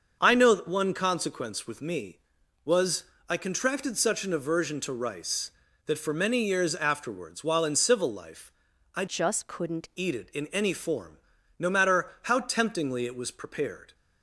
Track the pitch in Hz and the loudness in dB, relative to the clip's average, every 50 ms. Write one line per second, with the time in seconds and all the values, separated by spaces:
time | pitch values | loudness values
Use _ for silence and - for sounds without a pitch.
0 | _ _ _ _ 175 208 240 247 254 240 214 175 - 170 175 196 196 190 175 - | _ _ _ _ 6 6 8 8 8 8 8 6 2 -2 -2 0 0 0 0 0
1 | 185 185 180 160 - 160 - - 131 113 98 - - - 110 - 139 160 175 143 | 0 0 0 0 -4 -6 -4 -6 -8 -6 -6 -10 -10 -10 -10 -8 -6 -6 -6 -6
2 | 104 92 82 _ _ _ _ _ _ _ _ _ _ 143 170 180 185 185 160 - | -6 -8 -16 _ _ _ _ _ _ _ _ _ _ 2 4 4 4 2 -2 -4
3 | - _ _ _ _ - 170 170 - 190 180 - - 262 277 277 - 277 208 - | -6 _ _ _ _ -6 -6 -4 -4 -4 -4 0 0 0 0 0 -6 -4 -2 2
4 | - 226 208 208 - 196 175 151 127 143 160 175 165 139 151 139 - - 131 117 | 2 2 2 0 -2 -2 -2 -2 0 0 0 0 0 -2 -4 -6 -6 -6 -4 -4
5 | 123 117 101 87 82 - - - - - _ _ _ _ _ _ _ - 156 143 | -4 -6 -6 -6 -6 -4 -4 -4 -4 -8 _ _ _ _ _ _ _ -4 -4 -2
6 | - 160 147 160 190 220 247 247 226 202 190 180 180 160 151 - 156 147 147 - | -2 -4 0 0 0 2 2 0 2 2 2 2 2 0 0 0 0 0 0 0
7 | - 123 104 90 87 80 87 - - 156 160 165 165 151 147 139 - - 247 208 | -4 -10 -10 -10 -12 -14 -14 -6 -2 0 2 2 2 2 2 2 4 4 4 4
8 | 180 131 104 92 85 80 80 - - - _ _ _ _ _ _ _ _ _ 170 | 2 -2 -2 -6 -12 -14 -16 -18 -20 -20 _ _ _ _ _ _ _ _ _ -6
9 | 196 185 - - 165 175 220 - - - - - 175 160 165 160 - - _ - | -6 -4 -2 0 0 0 0 -2 -6 -8 -6 -6 -4 -4 -4 -6 -8 -10 _ -4
10 | 185 180 139 110 92 - - 143 147 151 - 196 214 196 156 - - 170 156 117 | -4 -2 -2 -4 -8 -8 -8 -8 -8 -4 -4 0 0 0 -2 -2 -2 -2 -2 -4
11 | 87 80 78 - _ _ _ _ _ _ _ _ 160 180 190 196 190 190 185 175 | -4 -12 -20 -20 _ _ _ _ _ _ _ _ -2 2 4 4 6 6 4 2
12 | - - - - - - 240 262 254 262 - 226 226 220 220 180 156 135 127 123 | 2 -2 -14 -10 0 2 2 2 2 0 0 2 0 2 0 -2 -2 -2 -2 -2
13 | 120 120 131 123 123 117 - - - - - - 143 113 87 - - - _ _ | -2 -4 -4 -6 -8 -8 -8 -10 -14 -10 -4 -4 -4 -4 -4 -10 -16 -20 _ _
14 | _ _ _ _ | _ _ _ _